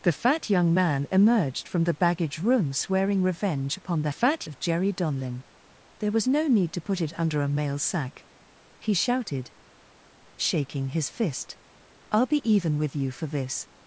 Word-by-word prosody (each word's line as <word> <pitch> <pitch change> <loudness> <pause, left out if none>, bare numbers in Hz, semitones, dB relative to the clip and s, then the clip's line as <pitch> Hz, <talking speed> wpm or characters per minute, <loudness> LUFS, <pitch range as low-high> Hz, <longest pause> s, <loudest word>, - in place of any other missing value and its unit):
The 175 - +5
fat 250 - 0
young 175 -4 +4
man 160 -6 +2
emerged 190 - +4
from 170 -2 0
the 170 0 +1
baggage 170 -2 0
room, 200 - +2
swearing 190 +6 +1
revenge 175 -7 -1
upon 175 -4 -2
the 150 - -1
fat 255 - +1
of 150 -4 -11
Jerry 175 +3 +1
Donlin. 135 -8 -4 0.5
“There 210 -1 -1
was 225 +3 +1
no 300 +4 +3
need 200 - +3
to 175 - -4
put 190 -1 -2
it 165 +1 -4
under 160 -3 0
a 140 - 0
mail 145 0 -1
sack!” 145 -4 -2 0.5
he 215 - -1
shouted, 195 - -1 0.9
shaking 140 -1 -1
his 155 0 -1
fist. 160 - -4 0.6
“I'll 220 +4 +4
be 295 -1 0
even 180 -8 +3
with 150 -1 -2
you 135 -2 -1
for 155 +5 -6
this. 135 -3 -4
170 Hz, 175 wpm, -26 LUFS, 145-200 Hz, 0.9 s, The